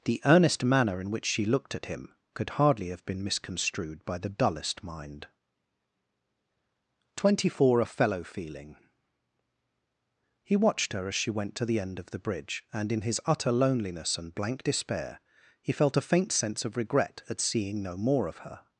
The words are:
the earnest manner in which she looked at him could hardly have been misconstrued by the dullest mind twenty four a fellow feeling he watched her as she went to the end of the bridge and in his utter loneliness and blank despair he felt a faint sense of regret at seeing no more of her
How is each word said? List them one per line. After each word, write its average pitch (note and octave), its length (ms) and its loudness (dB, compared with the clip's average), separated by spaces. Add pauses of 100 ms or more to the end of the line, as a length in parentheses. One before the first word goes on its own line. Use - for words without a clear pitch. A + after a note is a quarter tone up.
the A#2 200 0
earnest D#3 400 8
manner B2 340 4
in F#2+ 120 -4
which A2 160 -4
she - 180 0
looked B2 300 0
at - 100 -8
him - 300 -10 (180)
could - 180 -6
hardly C3 360 4
have F2+ 180 -8
been F#2+ 180 -4
misconstrued F2 800 -6
by F2+ 140 -4
the G2 120 -6
dullest - 540 -2
mind D2+ 440 -12 (1900)
twenty G3 380 2
four B2+ 260 6
a A2+ 60 4
fellow G#2 400 0
feeling D2+ 540 -12 (1600)
he - 140 2
watched - 380 2
her F#2 120 -4
as F#2+ 80 -4
she - 160 -2
went G#2 260 -4
to B2 100 -2
the A2+ 120 0
end F#2 220 -4
of - 120 -12
the G2+ 60 -8
bridge F2+ 540 -6
and G#2+ 200 -2
in A2 100 0
his A2 240 -2
utter D3 260 2
loneliness A#2+ 680 0
and E2 160 -10
blank A2 300 -4
despair E2+ 580 -4 (400)
he - 120 -4
felt D3 260 2
a C3+ 40 2
faint F3 300 0
sense - 320 -2
of A2 120 -6
regret B2 520 0
at - 120 -6
seeing G#2 420 -2
no F2+ 160 -6
more A#2 300 0
of - 120 -10
her - 280 -16 (140)